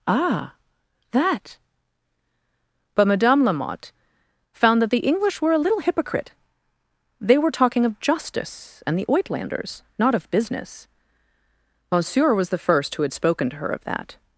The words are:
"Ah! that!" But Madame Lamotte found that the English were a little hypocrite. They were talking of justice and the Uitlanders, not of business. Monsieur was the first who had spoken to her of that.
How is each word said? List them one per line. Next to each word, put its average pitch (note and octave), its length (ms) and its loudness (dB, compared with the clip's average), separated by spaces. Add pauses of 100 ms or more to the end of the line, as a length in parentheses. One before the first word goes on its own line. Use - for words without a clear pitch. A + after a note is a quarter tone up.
"Ah! A#3+ 480 0 (560)
that!" D4+ 460 -2 (1400)
But G3+ 120 6
Madame A#3 360 4
Lamotte D3 480 -2 (640)
found A3+ 280 4
that A3+ 80 0
the A#3+ 100 2
English F#4+ 420 0
were D#4+ 100 2
a D#4+ 60 4
little F#4+ 220 0
hypocrite. - 560 -4 (880)
They A3+ 160 4
were D4+ 140 2
talking A#3+ 340 0
of G#3+ 140 -2
justice - 880 -6
and D#3+ 100 0
the F#3+ 100 -4
Uitlanders, - 760 -4 (140)
not A#3+ 180 2
of - 160 -6
business. - 560 -4 (1040)
Monsieur B3+ 420 2
was F#3+ 160 -2
the F#3 80 -2
first D3+ 380 0
who D3+ 80 -2
had C#3 100 -4
spoken D#3+ 360 0
to D3 80 -10
her D3 120 -8
of - 160 -6
that. - 320 -8 (200)